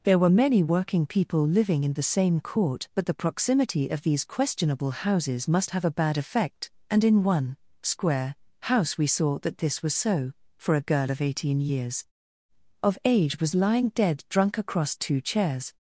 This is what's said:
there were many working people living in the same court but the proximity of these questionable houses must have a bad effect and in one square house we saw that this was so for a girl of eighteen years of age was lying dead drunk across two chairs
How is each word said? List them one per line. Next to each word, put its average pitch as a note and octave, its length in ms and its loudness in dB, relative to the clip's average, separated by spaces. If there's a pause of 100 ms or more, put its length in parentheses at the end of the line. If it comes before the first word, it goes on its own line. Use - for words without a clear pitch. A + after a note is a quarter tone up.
there F#3+ 160 4
were F3 120 6
many A3+ 320 4
working E3+ 420 0
people D#3+ 420 0
living E3+ 380 0
in C#3+ 80 -2
the C#3+ 100 -4
same F3 380 0
court D3+ 560 -2
but F#3+ 120 -2
the - 140 -4
proximity E3+ 680 0
of D#3 160 -6
these D3 200 0
questionable C#3+ 680 -2
houses C#3 560 -2
must F3 240 0
have F#3 120 -4
a D#3+ 100 -2
bad D#3 220 0
effect - 540 -4 (180)
and G#3+ 160 4
in G#3+ 200 4
one C#3+ 320 0 (260)
square C#3 540 -2 (240)
house A3+ 360 0
we D3+ 120 0
saw D3 320 0
that - 180 -6
this - 240 -2
was D#3 140 -2
so D3 380 -2 (220)
for D#3+ 200 0
a D3 120 -2
girl C#3 220 2
of C3+ 100 -4
eighteen C#3+ 400 0
years C3+ 460 -4 (760)
of G3+ 240 2
age G#3 360 2
was D#3+ 160 0
lying A3+ 320 2
dead F3+ 420 0
drunk G3 260 2
across E3+ 380 -2
two - 260 -2
chairs C#3 540 -2 (240)